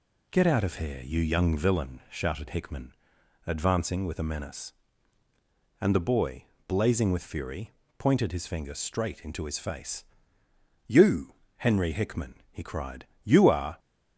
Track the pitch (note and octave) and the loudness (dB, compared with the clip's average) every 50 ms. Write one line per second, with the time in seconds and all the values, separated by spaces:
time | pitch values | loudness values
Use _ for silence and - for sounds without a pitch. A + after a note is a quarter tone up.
0 | _ _ _ _ _ _ - F3+ F3+ F3 D3 A#2 G2 F2 - - E2 D2+ C#2 C2 | _ _ _ _ _ _ 0 2 4 4 4 2 2 0 -2 -4 -6 -6 -6 -10
1 | B1+ C2 D#2 E2 E2 D#2 E2 E2+ F2+ E2+ D#2+ D2 D#2 G2 F#2+ E2+ C#2 C2 B1+ B1+ | -8 -2 0 0 2 2 2 4 4 2 2 2 2 2 2 2 -2 -6 -10 -18
2 | - _ - - - E2+ D#2 C#2 C2+ - - F2 - - D2 C2+ B1 B1+ _ _ | -20 _ -10 -4 -2 -2 -2 -4 -8 -6 -6 -8 -6 -6 -10 -10 -10 -14 _ _
3 | _ _ _ _ _ _ _ _ _ - E2 D#2 D#2+ F#2 F#2 F2 E2 - F#2 F#2 | _ _ _ _ _ _ _ _ _ -6 -4 0 2 2 2 2 0 -2 -4 -4
4 | F#2+ F2 D#2+ - D#2+ D#2+ D#2 D2+ C#2+ C#2+ - - - - _ _ _ _ _ _ | -4 -4 -4 -4 -4 -4 -4 -6 -8 -10 -14 -16 -16 -18 _ _ _ _ _ _
5 | _ _ _ _ _ _ _ _ _ _ _ _ _ _ _ _ G2 G2 G2 F#2+ | _ _ _ _ _ _ _ _ _ _ _ _ _ _ _ _ -2 2 2 2
6 | F2 G#2+ B2 A2+ F2 C2+ B1+ - _ _ _ _ _ - F#2+ F#2+ G#2+ B2 A#2+ G#2+ | 2 2 2 2 0 0 -4 -12 _ _ _ _ _ -4 -2 2 2 2 2 2
7 | A2+ G2 F2+ E2+ - - - D#2 C2+ B1+ C#2 F2+ A2+ - _ _ _ _ _ _ | 2 0 0 -2 -4 -8 -8 -8 -8 -8 -8 -10 -12 -14 _ _ _ _ _ _
8 | - C#3 C3+ B2 A#2 F2 E2+ F2 - - F#2 E2 D2 C#2 C#2+ - - - - A#2 | 0 0 0 2 0 -4 -4 -8 -6 -6 -8 -8 -6 -8 -10 -10 -10 -8 -6 -6
9 | A2 G2+ D#2 - - D#2 D2 - D#2+ D2 D2+ - - - D#2+ C2+ - - - - | -6 -6 -8 -10 -12 -10 -8 -8 -8 -8 -8 -8 -8 -8 -10 -10 -12 -12 -14 -14
10 | - _ _ _ _ _ _ _ _ _ _ _ _ _ _ _ _ - A2 D3 | -16 _ _ _ _ _ _ _ _ _ _ _ _ _ _ _ _ 4 8 8
11 | G#3+ G3+ E2+ D#2 C2+ - _ _ _ _ _ _ - B2 G#2+ G2 F2+ E2 D2+ G#2 | 8 8 6 0 -4 -10 _ _ _ _ _ _ 2 2 4 4 2 0 -2 -4
12 | G#2+ - - F2+ D2+ C2 - _ _ _ _ - E2+ - - D#2+ C#2 C2 C2 C2 | -6 -4 -4 -8 -8 -8 -12 _ _ _ _ -14 -12 -8 -6 -6 -6 -8 -10 -14
13 | - _ _ _ _ G2+ B2 G3 G3+ C#3 E2 D2 C#2 D2+ E2+ - _ _ _ _ | -18 _ _ _ _ 6 6 8 8 8 6 4 -2 -8 -10 -12 _ _ _ _
14 | _ _ _ | _ _ _